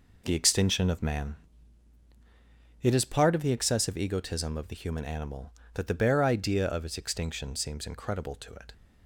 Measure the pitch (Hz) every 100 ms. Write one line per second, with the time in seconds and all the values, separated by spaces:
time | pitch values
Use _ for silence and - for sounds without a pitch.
0 | _ - - 82 - - 95 - 92 82
1 | 78 73 73 71 - - - - _ -
2 | - - - _ - - - - 127 123
3 | - - 156 170 147 120 - 117 - 87
4 | 98 95 - 82 80 78 78 - 87 80
5 | 69 78 73 67 69 - - - 90 87
6 | 113 139 139 117 98 98 92 85 80 -
7 | - - 82 - 69 69 - 76 - -
8 | - 95 71 69 - - - - - -